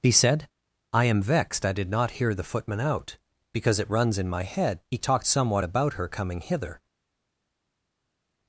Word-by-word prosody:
He 125 - +7
said, 140 +6 +6 0.4
I 115 +1 +4
am 110 -4 +3
vexed 95 - +1
I 95 -1 +1
did 100 -1 -3
not 115 +4 -1
hear 120 -4 +1
the 95 -2 -6
footman - - -5
out; - - -3 0.4
because - - +2
it - - -3
runs 110 0 +2
in 95 -2 -2
my 90 0 -3
head 160 - -2
he 125 - -3
talked 130 0 +1
somewhat 110 -8 +3
about 140 - 0
her 90 - -5
coming 90 -3 -6
hither. - - -5
110 Hz, 175 wpm, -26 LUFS, 95-125 Hz, 0.4 s, He